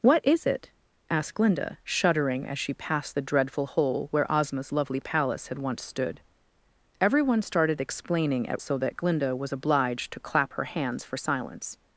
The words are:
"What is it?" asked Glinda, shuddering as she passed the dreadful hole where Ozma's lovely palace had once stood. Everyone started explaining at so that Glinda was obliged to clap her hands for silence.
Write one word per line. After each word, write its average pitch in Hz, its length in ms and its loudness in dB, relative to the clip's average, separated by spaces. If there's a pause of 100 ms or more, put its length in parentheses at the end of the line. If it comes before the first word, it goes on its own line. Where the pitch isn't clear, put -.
"What 285 240 6
is 311 220 4
it?" - 240 -2 (400)
asked 156 240 -2
Glinda, 214 480 2
shuddering 143 640 0
as 139 100 -6
she - 160 -4
passed - 440 -4
the 143 60 2
dreadful 139 460 0
hole 143 440 0
where 147 200 0
Ozma's 143 400 0
lovely 139 300 -2
palace 135 480 -2
had 135 100 -6
once 135 240 -4
stood. - 380 -6 (800)
Everyone 240 400 4
started 160 400 2
explaining 143 640 -2
at - 140 -4
so - 200 -2
that 131 180 -2
Glinda 143 400 0
was 135 160 -4
obliged 135 600 0
to - 80 -10
clap - 340 0
her 143 100 -4
hands 127 400 -4
for - 120 -8
silence. - 640 -6 (180)